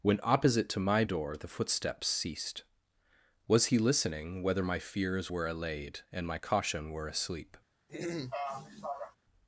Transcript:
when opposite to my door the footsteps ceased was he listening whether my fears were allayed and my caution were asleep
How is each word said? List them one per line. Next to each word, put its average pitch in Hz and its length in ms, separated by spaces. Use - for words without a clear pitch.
when 104 220
opposite 120 460
to - 100
my 101 240
door 78 340
the - 120
footsteps - 600
ceased - 560
was 117 180
he 120 120
listening 90 640
whether 92 220
my 90 140
fears 92 520
were 85 200
allayed 80 540
and 85 160
my 80 100
caution 78 560
were 78 160
asleep - 480